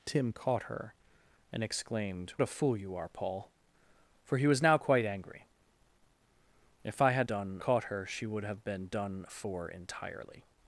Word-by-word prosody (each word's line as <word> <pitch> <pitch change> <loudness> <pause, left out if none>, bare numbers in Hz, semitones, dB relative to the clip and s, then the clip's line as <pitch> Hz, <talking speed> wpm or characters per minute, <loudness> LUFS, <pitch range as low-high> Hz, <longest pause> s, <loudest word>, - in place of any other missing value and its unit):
Tim 135 -7 +2
caught - - 0
her, - - -9 0.6
and 115 - -3
exclaimed, 100 -5 -3
"A - - +6
fool 135 -6 +1
you 95 -2 -8
are, 90 - -6
Paul!" - - -6 0.7
for 140 - +1
he 140 +3 +4
was 145 -1 +6
now 160 -1 +10
quite 130 -5 +5
angry; 100 -4 -6 1.4
"if - - -7
I 135 -2 +9
had 130 -2 +3
done 100 -5 -4
caught 125 -3 +3
her 100 -2 -5
she 115 - -4
would 105 -1 -4
have 105 +1 -7
been 95 -2 -5
done 95 -2 -4
for 90 -5 -6
entirely." 90 -1 -10
105 Hz, 165 wpm, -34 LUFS, 95-125 Hz, 1.4 s, now